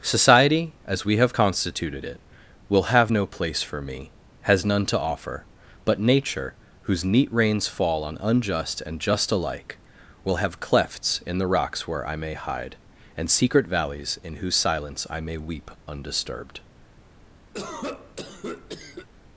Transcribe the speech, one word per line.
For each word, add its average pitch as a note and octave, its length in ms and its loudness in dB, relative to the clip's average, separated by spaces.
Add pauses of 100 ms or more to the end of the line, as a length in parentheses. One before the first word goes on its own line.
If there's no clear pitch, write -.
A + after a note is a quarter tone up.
Society, D3 680 6 (120)
as F#2+ 200 -4
we G#2 120 2
have A#2+ 180 4
constituted E2 720 0
it, - 160 -10 (480)
will G2 240 4
have A#2 200 6
no G#2 160 4
place - 360 -4
for - 180 -6
me, C2+ 300 -10 (300)
has G2+ 240 4
none G2+ 220 2
to G#2+ 120 0
offer; D#2 480 -4 (380)
but G2+ 160 2
Nature, A2+ 560 2 (260)
whose F2+ 220 0
neat A2+ 280 4
rains G#2+ 360 2
fall E2 340 0
on D2+ 180 -6
unjust G#2 600 0
and D#2+ 200 -8
just - 300 0
alike, D2+ 480 -4 (460)
will F#2 120 0
have F#2 220 -2
clefts - 680 0
in F2+ 140 -4
the F#2+ 80 0
rocks E2+ 400 0
where D2 180 -4
I D#2 120 -6
may D#2 180 -6
hide, B1+ 440 -8 (380)
and E2 140 -4
secret B2+ 380 2
valleys D2 560 -4
in D#2+ 120 -10
whose F2+ 200 -2
silence D2 520 -2
I D#2+ 120 -8
may D#2+ 180 -6
weep D#2 320 -10 (160)
undisturbed. C#2+ 760 -8 (2750)